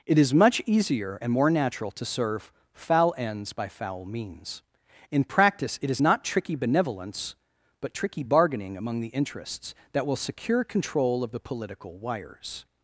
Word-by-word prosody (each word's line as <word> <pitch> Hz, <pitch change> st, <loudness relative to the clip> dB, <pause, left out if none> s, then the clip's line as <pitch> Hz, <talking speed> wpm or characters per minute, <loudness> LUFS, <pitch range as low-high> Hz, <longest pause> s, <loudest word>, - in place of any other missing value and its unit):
It 160 Hz, -, +3 dB
is 140 Hz, -3 st, +6 dB
much 220 Hz, +10 st, +7 dB
easier 155 Hz, -, +1 dB
and 120 Hz, 0 st, -2 dB
more 140 Hz, +6 st, +5 dB
natural 140 Hz, -6 st, 0 dB
to 120 Hz, -, -9 dB
serve 110 Hz, -3 st, -3 dB, 0.2 s
foul 165 Hz, +1 st, +3 dB
ends 105 Hz, -4 st, -6 dB
by -, -, -5 dB
foul 95 Hz, -1 st, -9 dB
means. 100 Hz, -4 st, -9 dB, 0.5 s
In 140 Hz, -2 st, +3 dB
practice 200 Hz, +6 st, +3 dB
it 140 Hz, -, -2 dB
is 130 Hz, +1 st, -1 dB
not 155 Hz, +4 st, +5 dB
tricky 180 Hz, -4 st, -1 dB
benevolence 120 Hz, -, -1 dB, 0.5 s
but -, -, -7 dB
tricky 195 Hz, -6 st, -4 dB
bargaining 125 Hz, -, +2 dB
among 115 Hz, +3 st, -5 dB
the 115 Hz, -, -6 dB
interests 135 Hz, +4 st, -5 dB, 0.2 s
that -, -, -1 dB
will 135 Hz, -2 st, 0 dB
secure 235 Hz, -, -1 dB
control 135 Hz, -, 0 dB
of 120 Hz, -, -5 dB
the 120 Hz, -, -7 dB
political 105 Hz, -9 st, -10 dB
wires. 115 Hz, -2 st, -8 dB
125 Hz, 165 wpm, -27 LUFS, 110-160 Hz, 0.5 s, much